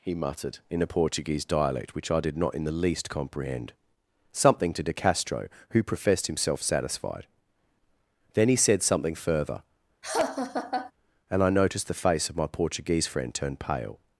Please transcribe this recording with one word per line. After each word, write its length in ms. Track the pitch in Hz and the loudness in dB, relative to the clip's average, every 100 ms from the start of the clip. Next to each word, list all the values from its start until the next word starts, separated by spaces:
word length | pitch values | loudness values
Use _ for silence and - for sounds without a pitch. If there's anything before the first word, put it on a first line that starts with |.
He 140 | - | -4
muttered, 420 | 85 71 69 69 - _ | -2 -2 -4 -8 -10 _
in 120 | 85 | -2
a 60 | 85 | 0
Portuguese 580 | 90 80 - 76 76 | 2 2 0 -2 -4
dialect 480 | - 76 71 64 - | 0 0 2 -2 -6
which 160 | - - | -10 -2
I 120 | 80 | 0
did 140 | 78 | 0
not 200 | 76 85 | 0 -2
in 80 | 76 | 0
the 80 | 78 | -4
least 380 | 80 90 78 - | 0 0 0 -4
comprehend, 640 | - 69 73 67 64 57 _ _ _ _ _ _ | -6 -6 -6 -6 -6 -8 _ _ _ _ _ _
something 420 | - 143 135 87 | 4 4 6 0
to 100 | 80 | 0
De 100 | 80 | -4
Castro 540 | - 98 87 - 62 50 - - | 2 2 2 -2 -6 -6 -14 0
who 140 | 113 | 0
professed 420 | 107 110 - 92 | 2 0 2 2
himself 360 | - 78 - 69 | 0 -2 -2 0
satisfied. 640 | - 76 65 - 50 50 - _ _ _ _ _ _ _ _ _ _ | 0 0 -2 -6 -8 -10 -14 _ _ _ _ _ _ _ _ _ _
Then 160 | - 113 | 2 4
he 60 | |
said 260 | 127 - 98 | 6 4 4
something 340 | - 90 78 | 4 2 0
further, 460 | 82 - 78 71 52 _ _ _ _ - - 277 - 247 254 247 254 - _ _ _ _ | -4 0 0 0 -6 _ _ _ _ -4 -2 0 -2 -6 -6 -4 -6 -6 _ _ _ _
and 120 | 95 | 2
I 60 | 92 | 4
noticed 400 | 98 95 98 - | 4 2 0 -6
the 60 | |
face 340 | 87 92 80 - | 0 2 2 0
of 80 | 80 | -2
my 100 | 76 | -4
Portuguese 600 | - 82 - 73 82 - | 0 -2 -2 0 0 0
friend 280 | 73 62 | -4 -6
turn 220 | - 69 67 | -4 -6 -4
pale. 440 | - 67 53 - _ | -4 -4 -4 -12 _